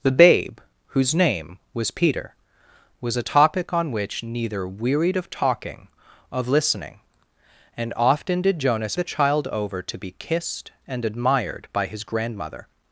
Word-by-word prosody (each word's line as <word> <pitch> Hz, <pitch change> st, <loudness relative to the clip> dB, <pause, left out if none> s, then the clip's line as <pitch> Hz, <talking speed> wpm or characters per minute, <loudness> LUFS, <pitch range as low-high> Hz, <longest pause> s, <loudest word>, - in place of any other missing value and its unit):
The 135 Hz, -, +4 dB
babe, 170 Hz, +7 st, +8 dB, 0.3 s
whose 135 Hz, +1 st, +2 dB
name 100 Hz, -, +1 dB, 0.2 s
was 115 Hz, -1 st, -1 dB
Peter, 165 Hz, -5 st, 0 dB, 0.7 s
was 120 Hz, -1 st, -2 dB
a 120 Hz, -, 0 dB
topic 155 Hz, +8 st, +3 dB
on 170 Hz, -3 st, 0 dB
which 105 Hz, 0 st, -4 dB
neither 115 Hz, -4 st, -4 dB
wearied 135 Hz, -, 0 dB
of 180 Hz, -, -4 dB
talking -, -, -3 dB, 0.4 s
of 125 Hz, -1 st, -3 dB
listening; 145 Hz, +3 st, +1 dB, 0.7 s
and 115 Hz, 0 st, -4 dB
often 150 Hz, +9 st, +2 dB
did 195 Hz, -1 st, +2 dB
Jonas 115 Hz, -6 st, 0 dB
the 180 Hz, -, 0 dB
child 145 Hz, -4 st, +1 dB
over 105 Hz, -3 st, -4 dB
to -, -, -7 dB
be 95 Hz, -1 st, -9 dB
kissed 170 Hz, +1 st, -4 dB
and 125 Hz, -3 st, -4 dB
admired 120 Hz, 0 st, -1 dB
by -, -, 0 dB
his 110 Hz, 0 st, -8 dB
grandmother. 110 Hz, -1 st, -5 dB
125 Hz, 150 wpm, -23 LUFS, 110-155 Hz, 0.7 s, babe